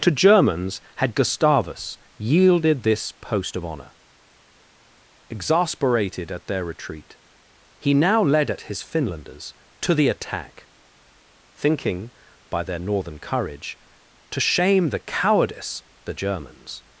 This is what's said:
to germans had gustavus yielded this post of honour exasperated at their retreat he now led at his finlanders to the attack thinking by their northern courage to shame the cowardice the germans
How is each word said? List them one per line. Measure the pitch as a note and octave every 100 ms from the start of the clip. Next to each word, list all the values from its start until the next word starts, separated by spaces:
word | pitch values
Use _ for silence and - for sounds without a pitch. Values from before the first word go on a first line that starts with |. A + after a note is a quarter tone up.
to | F3
germans | C#3 G3 G#3 B2 E2+ F#2+ - -
had | - C3+
gustavus | - - - D3+ C#3 F2 D#2 - - - -
yielded | G#2+ E3 F#3 F3 D#3+ C#3+
this | A2 G#2+ -
post | - - G#2+ F#2
of | F#2+
honour | E2 D2+ - - _ _ _ _ _ _ _ _ _ _ _ _ _
exasperated | A2 - E3 E3+ - C3+ A#2 G2+ - F2
at | F2+ -
their | G2
retreat | E2+ D#2+ - D#2 - - _ _ _ _ _ _
he | C#3+
now | C#3 E3+ A3+
led | E3+ D3+ B2+
at | G2+
his | - G2+
finlanders | - D#3+ A#2+ D#2+ C#2+ C#2 - - - _
to | -
the | D3+ C3+
attack | G#2 - F2+ D2+ - - _ _ _ _ _ _ _ _
thinking | - D3+ D3+ A#2 F2+ A#2 _ - - _
by | E2+
their | E2+ E2+
northern | F#2 G2+ E2 D2+
courage | - C3 F2+ C#2+ - - - - _ _ _
to | -
shame | - - F#3 F#3+ E3+
the | A2+
cowardice | - - G3 G#3 A2 - - - _ _
the | -
germans | D#2+ G2 F#2 C2+ - - - - _